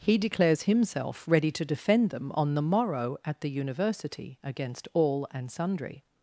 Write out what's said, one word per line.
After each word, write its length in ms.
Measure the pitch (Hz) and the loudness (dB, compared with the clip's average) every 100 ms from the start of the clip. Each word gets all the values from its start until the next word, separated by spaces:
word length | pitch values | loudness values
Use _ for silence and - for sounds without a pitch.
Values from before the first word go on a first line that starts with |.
He 140 | - 214 | 2 2
declares 460 | 214 - 170 160 | 2 4 4 4
himself 600 | - 226 220 139 131 120 - | 4 2 2 -2 -6 -8 2
ready 240 | 165 156 | 4 4
to 120 | - | -2
defend 460 | 151 151 - 220 220 | -4 -2 4 4 4
them 220 | 123 139 | -2 -4
on 240 | - 147 | 0 2
the 60 | 147 | 2
morrow 540 | 151 202 240 135 120 143 | 2 2 0 -2 -4 -4
at 180 | - 147 | -6 -4
the 100 | 147 | -4
university, 880 | 139 135 131 208 214 147 - 123 131 | -4 -4 -2 -2 -2 -8 -10 -14 -10
against 440 | 139 131 131 123 - | -10 -6 -6 -8 -4
all 340 | 170 151 139 139 | 0 2 0 -6
and 200 | 131 127 | -8 -10
sundry. 540 | - 175 185 127 139 _ _ | -6 -4 -4 -6 -12 _ _